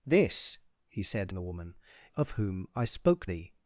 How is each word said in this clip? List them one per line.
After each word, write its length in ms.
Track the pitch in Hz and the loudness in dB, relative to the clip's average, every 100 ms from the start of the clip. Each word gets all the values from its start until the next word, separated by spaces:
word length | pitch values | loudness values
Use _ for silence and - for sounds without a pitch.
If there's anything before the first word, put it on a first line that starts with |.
"This," 540 | 123 175 143 - - - _ _ _ | 4 4 4 2 0 -2 _ _ _
he 160 | - | -4
said, 300 | 98 110 92 | -2 -2 -4
the 80 | 92 | -6
woman, 340 | 90 87 85 - _ - - | -8 -10 -12 -16 _ -20 -10
"of 180 | - 147 | -4 -2
whom 360 | - 101 92 90 | 0 -2 -2 -6
I 100 | - | -4
spoke 420 | 117 - 175 175 | -2 2 4 2
thee. 280 | - 85 87 _ | -2 -8 -10 _